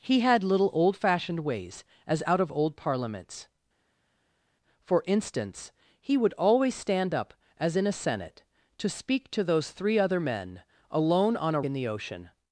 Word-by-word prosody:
He 260 -1 +4
had 240 -3 +5
little 195 +1 +3
old 180 +5 +3
fashioned 175 -4 0
ways, 100 - -6 0.2
as 155 0 0
out 175 +3 +3
of 185 -5 +1
old 150 +1 -1
Parliaments; 120 - -5 1.3
for 175 -2 +1
instance, 205 +2 -3 0.3
he 280 - +1
would 220 -6 +3
always 240 +7 +4
stand 185 -2 -1
up, 155 - -3 0.2
as 165 +3 -1
in 190 +1 +2
a - - +1
senate, - - -5 0.3
to 210 - -2
speak 260 +7 -3
to 210 - 0
those 165 -5 0
three 210 +3 +1
other 190 -2 +2
men, 95 - -5 0.3
alone 175 +9 +3
on 160 -6 -1
a - - +2
in 140 -1 -3
the 130 -2 -3
ocean. 100 -5 -8
175 Hz, 170 wpm, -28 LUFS, 145-200 Hz, 1.3 s, had